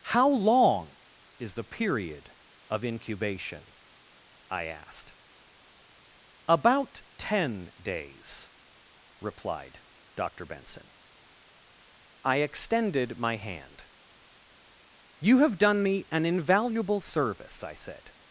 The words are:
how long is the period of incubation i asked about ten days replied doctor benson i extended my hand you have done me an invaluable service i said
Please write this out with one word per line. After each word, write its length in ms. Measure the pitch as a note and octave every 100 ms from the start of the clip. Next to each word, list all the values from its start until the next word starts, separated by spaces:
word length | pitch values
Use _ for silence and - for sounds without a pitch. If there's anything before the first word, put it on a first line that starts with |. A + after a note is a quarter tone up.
how 240 | - A#3 C#4
long 680 | C4+ G3+ B3 G#3+ G2+ D#2 - - - - -
is 160 | A2+
the 100 | A#2
period 720 | G#2+ - A3 B2 F2 D2 - - - - -
of 120 | G#2+
incubation 880 | A#2+ A2+ - G2+ G#2 F#2+ - D2+ - - - - - - - - -
i 140 | F#2
asked 480 | E2 D2+ D#2+ - - - - - - - - - - - - - - - -
about 540 | E3 A#3 C#4 C#4 - - -
ten 540 | - G#3 D3+ G2+ F2 -
days 680 | G2 F2 C#2+ C2+ - - - - - - - - - -
replied 640 | G#2 - G2 D#2 C2+ - - - - -
doctor 300 | F2+ - D#2+
benson 460 | D2+ - - - - - - - - - - - - - - - -
i 120 | C3 C3+
extended 840 | D3 - - A#3 A3 C#3+ A#2+ A#2
my 180 | A#2 A2+
hand 520 | G#2 E2+ C2+ - - - - - - - - - - - - - - -
you 200 | E3+ B3+
have 180 | D4 F#3+
done 240 | G#3 G#3
me 240 | G3 G3 -
an 140 | D#3+
invaluable 760 | E3 F3+ D3+ G3 A#3+ A3+ F#3+ G#3
service 600 | - D#3+ B2+ F#2+ - -
i 120 | E2
said 400 | D2+ - D2 - - -